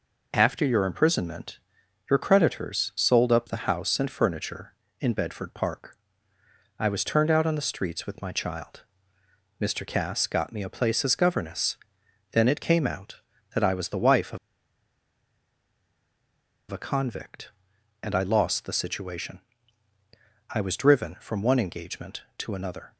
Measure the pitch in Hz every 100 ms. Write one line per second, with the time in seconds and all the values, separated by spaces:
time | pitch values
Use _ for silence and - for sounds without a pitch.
0 | _ _ _ - 117 - 143 117 95 -
1 | 160 - 85 80 - - _ _ _ _
2 | - 139 - 196 165 - 85 - - -
3 | - 120 120 117 - 110 - 87 95 -
4 | 135 - 98 80 - - - _ _ _
5 | 131 107 85 - 90 - 87 85 - _
6 | _ _ _ _ _ _ _ _ 110 101
7 | - 151 156 160 160 156 - - 87 82
8 | - - 92 - - 82 - - _ _
9 | _ _ _ _ _ _ 104 - 98 101
10 | 85 98 - 87 80 110 95 - 117 113
11 | 131 - 180 147 82 - - - _ _
12 | _ _ _ 117 113 147 - 170 131 80
13 | 98 - _ _ _ - 104 92 87 98
14 | 117 127 - - _ _ _ _ _ _
15 | _ _ _ _ _ _ _ _ _ _
16 | _ _ _ _ _ _ - 98 - 139
17 | 135 95 - - - _ _ _ _ _
18 | - 95 95 110 90 - - - 90 -
19 | 92 87 - 95 _ _ _ _ _ _
20 | _ - _ _ _ 113 98 - 139 143
21 | 82 90 - 104 110 131 92 87 85 -
22 | 92 - - - - 95 92 87 -